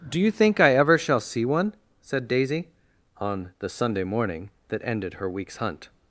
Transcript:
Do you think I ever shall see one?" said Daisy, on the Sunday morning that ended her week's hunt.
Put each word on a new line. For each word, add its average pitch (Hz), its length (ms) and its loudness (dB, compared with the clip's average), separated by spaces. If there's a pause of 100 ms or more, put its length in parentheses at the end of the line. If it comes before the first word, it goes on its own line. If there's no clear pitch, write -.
Do 147 100 -2
you 208 120 4
think 214 280 4
I 147 160 8
ever 147 220 6
shall 143 220 0
see 113 260 -4
one?" 170 300 -2 (260)
said 131 260 -6
Daisy, 135 400 -2 (500)
on 98 420 -6
the 98 100 -6
Sunday 107 340 -2
morning 95 460 -4 (200)
that 110 140 -4
ended 104 320 -4
her 98 140 -6
week's 95 280 -8
hunt. 98 320 -6 (200)